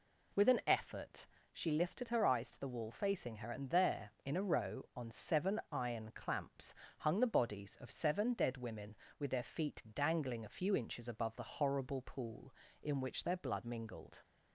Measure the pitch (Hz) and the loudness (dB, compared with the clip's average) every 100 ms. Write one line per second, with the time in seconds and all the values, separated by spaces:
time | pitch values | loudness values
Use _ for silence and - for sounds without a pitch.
0 | _ _ _ - 208 254 - 135 - 101 | _ _ _ 4 6 6 4 2 2 -8
1 | - - - - _ - 165 151 175 - | -6 -10 -16 -20 _ -4 0 2 2 0
2 | 240 233 175 123 120 - 135 123 110 - | -2 4 4 4 0 -4 -4 -2 -4 0
3 | 202 202 120 107 117 117 135 170 180 104 | 0 0 -2 -4 -4 -4 2 4 4 0
4 | 104 _ - 160 202 139 98 110 - - | -6 _ -2 0 2 2 2 -4 -8 -8
5 | 117 - - 156 175 208 - 143 123 113 | -4 -2 2 4 2 -2 -2 -2 -2 -2
6 | 110 - - 120 87 - - - - - | -6 -8 -2 -2 -4 -8 -10 -10 -20 -2
7 | 151 185 240 147 120 101 101 - 131 - | 0 2 4 4 2 -2 -8 -10 -6 0
8 | 156 165 226 240 147 123 120 110 104 104 | 2 2 0 2 0 0 -6 -4 -8 -12
9 | - - 143 127 - - 151 - 110 107 | -20 -4 0 0 -2 -2 -2 -4 -8 0
10 | 147 165 131 117 110 - 190 180 113 - | 2 2 0 -4 -6 -2 2 2 0 -6
11 | 120 110 113 - 113 - 139 139 131 135 | -6 -2 -2 -2 -10 0 2 2 0 -4
12 | - - 117 110 - - - - 156 143 | -4 -6 -4 -6 -14 -18 -20 -8 -2 0
13 | 131 - 175 180 131 98 117 117 110 98 | 0 -2 -2 -2 0 -2 -2 -4 -4 -8
14 | - - - _ _ | -10 -16 -20 _ _